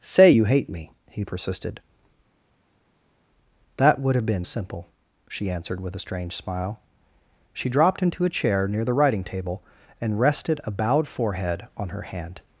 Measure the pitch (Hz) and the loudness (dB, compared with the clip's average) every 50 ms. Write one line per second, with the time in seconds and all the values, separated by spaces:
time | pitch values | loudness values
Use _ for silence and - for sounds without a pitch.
0 | - - - - 190 185 143 113 107 101 131 143 - - - 85 78 - _ _ | -2 2 8 8 10 10 10 6 4 4 2 2 0 -2 -8 -10 -10 -12 _ _
1 | _ _ - 110 101 - - - - - 92 - - 87 - - _ _ _ _ | _ _ -8 -8 -6 -6 -6 -6 -6 -6 -6 -4 -6 -8 -8 -10 _ _ _ _
2 | _ _ _ _ _ _ _ _ _ _ _ _ _ _ _ _ _ _ _ _ | _ _ _ _ _ _ _ _ _ _ _ _ _ _ _ _ _ _ _ _
3 | _ _ _ _ _ _ _ _ _ _ _ _ _ _ _ - 135 151 - - | _ _ _ _ _ _ _ _ _ _ _ _ _ _ _ 4 4 4 4 4
4 | 135 135 127 127 113 110 104 92 87 - - - 92 - - 87 85 _ _ _ | 0 0 0 0 2 0 0 0 -2 -4 -6 -6 -6 -6 -10 -12 -12 _ _ _
5 | _ _ _ _ _ _ - - 107 95 90 87 82 - 92 90 92 90 87 95 | _ _ _ _ _ _ -8 -6 -4 -2 -2 -4 -4 -6 -6 -4 -4 -6 -6 -8
6 | - - - 90 90 87 - - - 101 90 92 90 98 107 - _ _ _ _ | -8 -6 -6 -6 -6 -6 -8 -8 -8 -6 -4 -4 -4 -4 -6 -10 _ _ _ _
7 | _ _ _ _ _ _ _ _ _ _ _ - - 127 120 139 160 180 185 - | _ _ _ _ _ _ _ _ _ _ _ -6 -6 -2 2 4 4 4 2 2
8 | 185 180 - - 175 180 - - - 120 101 98 98 98 104 104 113 123 123 135 | 0 0 0 0 -2 -2 -2 0 0 2 2 2 0 0 0 -2 0 0 2 4
9 | 147 139 117 98 90 - - 95 90 90 90 92 _ _ _ _ - _ - _ | 4 2 2 0 -4 -4 -6 -6 -4 -6 -6 -8 _ _ _ _ -20 _ -12 _
10 | 117 110 107 104 120 143 143 - - - 160 - - - 101 98 110 113 131 156 | -2 -2 0 4 2 2 2 2 -2 -2 -2 -2 -4 -8 -4 -2 0 2 2 2
11 | 151 - - - 120 107 92 90 95 87 85 87 - - _ - 101 92 95 98 | 0 -2 -4 -2 -2 -2 0 -2 -2 -2 -2 -4 -6 -14 _ -8 -8 -6 -6 -10
12 | 95 - - 87 82 82 92 - _ _ _ _ | -10 -8 -8 -8 -8 -8 -12 -16 _ _ _ _